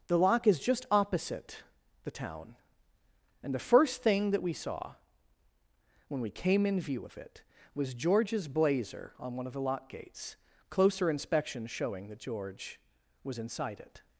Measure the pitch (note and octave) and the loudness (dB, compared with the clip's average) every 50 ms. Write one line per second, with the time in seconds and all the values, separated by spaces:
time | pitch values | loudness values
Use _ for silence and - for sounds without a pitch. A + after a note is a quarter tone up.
0 | _ - F3+ E3+ F3+ F#3 A3+ A#3+ - A3+ F3+ C#3 - A#3+ B3+ - - - G#3 G#3 | _ 2 4 4 6 4 4 6 4 4 4 4 2 0 0 0 2 2 4 4
1 | G3+ G3+ - - - - A#2+ - - - - - - _ _ _ _ _ _ _ | 4 2 -2 -4 -2 -4 -8 -8 -8 -14 -18 -18 -20 _ _ _ _ _ _ _
2 | _ D3+ - - C#3 F#2 D#2+ D#2+ D#2+ G#2+ A#2+ _ _ _ _ _ _ _ _ _ | _ -10 -8 -6 -8 -8 -8 -10 -12 -14 -18 _ _ _ _ _ _ _ _ _
3 | _ _ _ _ _ _ _ _ - D3 C3 B2 - - A#3 C4 D#4 D4+ - - | _ _ _ _ _ _ _ _ -6 -6 -4 -4 2 6 8 8 8 6 0 0
4 | - A3+ G3+ G3 G#3 G3+ G3 - - F3+ D#3 - - C3+ F#2+ - - - B2+ _ | 2 2 2 4 2 0 0 0 -2 -4 -4 -4 -6 -6 -6 -6 -8 -12 -14 _
5 | _ _ _ _ _ _ _ _ _ _ _ _ _ _ _ _ _ _ _ _ | _ _ _ _ _ _ _ _ _ _ _ _ _ _ _ _ _ _ _ _
6 | _ _ D3 C3+ A#2+ G#2 - - - F#3 F#3+ G3+ G3+ G3+ G3 F#3 C#3+ C#3+ C3+ A2+ | _ _ -6 -4 -4 -6 -8 -2 0 2 2 4 2 2 0 -2 -2 -2 -4 -6
7 | - - - - D2+ - _ - _ _ _ _ - _ _ C#3+ C#3+ C3 B2 A#2+ | -6 -10 -12 -14 -16 -14 _ -20 _ _ _ _ -20 _ _ -4 -4 -4 -4 -2
8 | C3 E3+ G3 G#3+ A#3 G3 A3+ G#3+ E3 D3 C3 D#3 D#3+ D3 C#3+ C3 G#2+ - - F#2+ | 2 4 4 4 2 2 -2 -4 -4 -2 2 2 4 4 4 2 -2 -4 -8 -12
9 | F#2 - - - B2+ B2+ B2 B2+ B2+ B2+ A#2+ C#3 C3+ C3 C3+ C3 - - - E2+ | -12 -14 -14 -10 -10 -8 -6 -6 -8 -6 -6 -4 -2 -2 -4 -4 -6 -14 -14 -14
10 | - - _ - - - - _ _ _ _ _ _ _ - - F#3+ G3+ - - | -14 -14 _ -16 -16 -16 -16 _ _ _ _ _ _ _ 2 4 4 4 4 2
11 | F#3+ E3+ D3+ C#3 - - - D#3 D3 - - C3 A2+ A2+ - - D3+ B2 G2+ F#2 | 0 2 2 0 -2 0 0 0 0 -2 -8 -8 -8 -8 -4 -4 -4 -4 -4 -6
12 | G2 G#2 G#2+ G#2 - C#3 A#2 G#2 F#2+ G2 F#2+ - - - - _ _ _ _ _ | -8 -10 -12 -10 -8 -6 -6 -4 -6 -8 -8 -12 -14 -16 -16 _ _ _ _ _
13 | _ _ _ _ _ C#3 B2 A2+ A2+ A#2 - - D3 A#2 G#2 - - - _ - | _ _ _ _ _ -6 -6 -6 -6 -8 -6 -6 -6 -6 -6 -10 -16 -20 _ -20
14 | _ _ _ | _ _ _